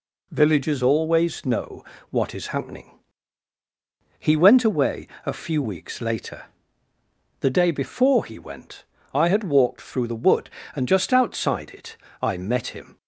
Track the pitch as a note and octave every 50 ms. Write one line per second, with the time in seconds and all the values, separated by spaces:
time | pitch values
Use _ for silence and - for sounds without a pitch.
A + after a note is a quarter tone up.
0 | _ _ _ _ _ _ D#3+ C3 D3 D#3 D#3 C#3+ - D#3 D3 B2 B2 B2+ C#3+ D#3
1 | D#3+ D#3+ E3 E3 E3+ E3+ - - - C3 A#2+ G2+ D#2+ - - - - - - -
2 | - _ - A#2+ G#2+ - - G2 - - - C#3 C3 - - - - - - _
3 | _ _ _ _ _ _ _ _ _ _ _ _ _ _ _ _ _ _ _ _
4 | _ _ _ _ - D3 D#3 D3+ E3 G3 B3+ B3 - A3 F#3 D3+ C3+ A2+ D#2+ -
5 | - - - - - C3+ B2+ - - - D#3+ D3+ C3+ A2 F#2+ D#2 - - - -
6 | A2+ A2+ A#2 G#2+ - - - - - - _ _ _ _ _ _ _ _ _ _
7 | _ _ _ _ _ _ _ _ - C3+ B2+ F#3 F3+ F3+ D3+ C#3+ C3 - - -
8 | B3 C#4 C#4 A3 A#2+ - E2 E2+ - D2 C#2+ C2+ - _ - - _ _ _ _
9 | _ _ - C#3 E3 E3+ F#3 A3 A3 E3+ C#3+ C#3 B2+ A#2+ - - - - - C3+
10 | A#2+ A2 A#2 A2+ B2+ F#3+ D#3+ - - - - - - - - C#3 B2+ B2 F#3 F#3
11 | - - B3+ B3+ B2 - - - - C#3+ A#2+ - D2+ - - - - - - _
12 | - - - _ - A#2 F#2+ F2+ F#2 G2+ A#2+ B2+ - - - D#2+ - C#2+ - _
13 | _